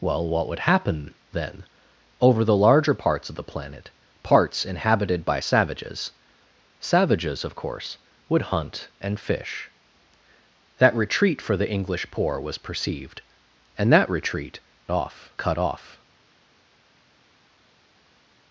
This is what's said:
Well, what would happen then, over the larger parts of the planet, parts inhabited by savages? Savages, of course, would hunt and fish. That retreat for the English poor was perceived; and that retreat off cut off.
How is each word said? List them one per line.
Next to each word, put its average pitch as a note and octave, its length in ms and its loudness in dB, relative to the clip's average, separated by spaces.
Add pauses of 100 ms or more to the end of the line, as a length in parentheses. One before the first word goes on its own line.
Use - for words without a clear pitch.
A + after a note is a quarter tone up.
Well, E2 260 0
what E2 220 0
would D#2+ 120 -6
happen D#2+ 520 0 (180)
then, E2 320 -8 (560)
over A#2+ 240 4
the G#2 140 4
larger C3 380 6
parts - 340 -2
of D#2+ 60 -12
the - 80 -8
planet, C#2 480 -12 (320)
parts - 420 2
inhabited F#2 580 0
by C#2+ 180 -2
savages? - 760 -2 (640)
Savages, G#2 680 2
of D#2 120 -8
course, - 420 -10 (300)
would D#3 140 2
hunt - 460 -4 (120)
and G2+ 180 -4
fish. - 520 -6 (1080)
That G#2 160 6
retreat B2+ 480 2
for G#2 140 0
the G2+ 120 0
English F#2+ 440 -4
poor D2+ 260 -2
was C#2+ 200 -8
perceived; D2+ 640 -8 (540)
and G#2+ 160 4
that F#3+ 160 6
retreat D2+ 520 -4 (300)
off - 440 -4
cut E2 240 -2
off. - 400 -4 (2500)